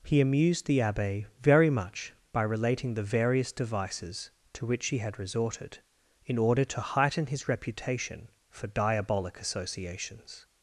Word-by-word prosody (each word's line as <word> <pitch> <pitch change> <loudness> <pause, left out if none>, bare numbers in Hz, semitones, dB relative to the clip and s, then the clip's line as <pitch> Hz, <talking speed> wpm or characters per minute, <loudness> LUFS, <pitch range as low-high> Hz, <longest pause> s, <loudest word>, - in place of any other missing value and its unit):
He 150 -3 +5
amused 155 +6 +3
the 140 -3 +4
abbé 105 -2 -1
very 150 +3 +8
much 110 -7 -3 0.2
by - - +1
relating 115 +3 0
the 110 -1 -3
various 120 +4 +2
devices 110 -7 -5 0.2
to - - -8
which 120 +1 -1
he 140 - 0
had 105 -3 -6
resorted 115 +3 -4 0.5
in 125 - -2
order 120 +4 +4
to - - -5
heighten 145 +3 +2
his 145 +1 -6
reputation 120 +1 -4 0.2
for - - -10
diabolic 105 -3 -1
associations. 90 -1 -7
115 Hz, 140 wpm, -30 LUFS, 105-135 Hz, 0.5 s, very